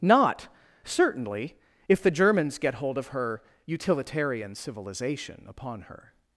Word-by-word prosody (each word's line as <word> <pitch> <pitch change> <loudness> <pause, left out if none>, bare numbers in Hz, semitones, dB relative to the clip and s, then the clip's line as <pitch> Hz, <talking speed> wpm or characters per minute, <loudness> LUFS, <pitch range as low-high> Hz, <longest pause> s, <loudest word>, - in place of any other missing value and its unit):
Not, 230 +9 +6 0.4
certainly, 125 - 0 0.3
if 195 0 +5
the 190 - +6
Germans 175 -4 +4
get - - -1
hold 135 -1 -4
of 135 -1 -4
her 125 -4 -4 0.2
utilitarian 145 - -2
civilization 105 +8 -7
upon - - -12
her. - - -20
140 Hz, 125 wpm, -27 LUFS, 120-180 Hz, 0.4 s, Not